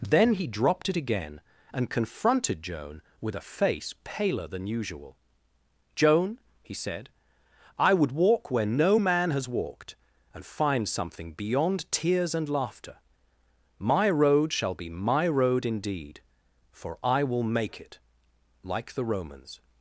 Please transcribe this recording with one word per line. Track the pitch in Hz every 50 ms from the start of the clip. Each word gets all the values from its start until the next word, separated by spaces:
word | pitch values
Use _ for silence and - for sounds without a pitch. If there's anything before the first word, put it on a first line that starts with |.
Then | - - 151 165 220 240 220
he | 180 190
dropped | 127 98 104 117 147 180 - - -
it | 175
again | 175 139 117 110 98 82 76 76 76 _ _ _ _ _ - -
and | 135 123 -
confronted | - 123 113 - - - - 226 262 262 254 - 95 82 80
Joan | 90 85 76 76 73 76 - _ _ _ _
with | 107 110 95
a | 92 -
face | - - - 202 170 92 76 - - - _ _
paler | - - - 208 202 151 104 85
than | 78 92 92 92
usual. | 101 113 117 107 90 85 73 71 67 - _ _ _ _ _ _ _ _ _ _ _ _ _ _ _ _
"Joan," | - 151 151 151 170 180 196 226 - _ _ _ _
he | _ -
said, | 104 - - 101 82 95 123 - _ _ _ _ _ _ _ _ _ _ - - _ -
"I | 151 180
would | 196 180 151 120
walk | 127 156 175 196 233 220 _ -
where | 127 117 107
no | 104 113 135 156 190 208
man | 226 202 185 175 175 180 175
has | 143 139 131 127
walked; | 123 110 85 73 - _ - - - _ _ _ _ _ _ _ _
and | 82 82
find | - - - 151 147 139 123 107
something | - - - 87 85 - - 82 82
beyond | 78 - 101 107 120 135 156 180 196 185 - _
tears | - - - 170 180 180 180 160 156
and | 165 156
laughter. | 147 147 143 131 113 - - - - - _ _ _ _ _ _ _ _ _ _ _ _ _ _ _ _ _
My | 95 110 139 175 214 208
road | 175 147 147 143 143 147 151 156
shall | - - - 95 90
be | 82 87 82
my | 82 87 98 113 127 147 170
road | 175 151 135 127 127 127 127 120
indeed; | 117 113 107 98 104 98 87 73 71 73 - _ _ _ _ _ _ _ _ _ _
for | _ - - 87 82 -
I | - 123 127 139
will | 143 131 120 120
make | 117 110 113 117 113 101 - -
it, | 85 - - - _ _ _ _ _ _ _ _ _ _ _ _
like | - 92 90 110 117 -
the | - - 123
Romans. | 113 107 95 87 76 71 67 65 - - - _ _ _ _